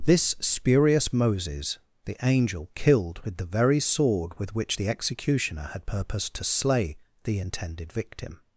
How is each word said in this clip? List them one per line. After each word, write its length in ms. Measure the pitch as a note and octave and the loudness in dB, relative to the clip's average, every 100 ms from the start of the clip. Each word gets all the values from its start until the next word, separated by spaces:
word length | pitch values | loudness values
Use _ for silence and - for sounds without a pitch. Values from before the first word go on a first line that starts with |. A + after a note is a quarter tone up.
This 320 | - F3 - - | 4 4 4 2
spurious 720 | - - B2+ C3 D3+ D3+ - | 2 2 4 4 4 4 2
Moses 640 | B2 A#2+ G2 F2 C#2+ D2 - _ _ | 2 2 0 -4 -4 -6 -6 _ _
the 120 | - G2+ | -12 -4
angel 460 | B2+ C3 A#2+ F2+ F#2 | 0 2 0 -2 -12
killed 460 | - D3 C3 F2 E2+ | 0 4 4 2 -8
with 180 | A2 F2 | -10 -8
the 80 | |
very 340 | F2 G#2+ B2+ D3 | -4 0 2 4
sword 600 | - - C#3 G2 E2 - | 4 4 4 2 -2 -8
with 160 | G2 | -6
which 240 | A2 G#2+ - | -6 -4 -4
the 120 | G2+ | -2
executioner 840 | A2+ - - - C#3 - D#2 D2 | -2 -4 -2 -2 0 -2 -8 -10
had 140 | - - | -8 -6
purposed 480 | G2+ - G#2 - - | -6 -4 -4 -6 -4
to 80 | |
slay 520 | - - C3+ C3 E2+ D2+ _ _ | 0 0 2 0 -2 -8 _ _
the 160 | - G2+ | -6 -4
intended 520 | F2 - F2 E2 E2 | -4 -6 -8 -10 -8
victim. 500 | A2+ - - E2 - _ | -8 -8 -12 -14 -16 _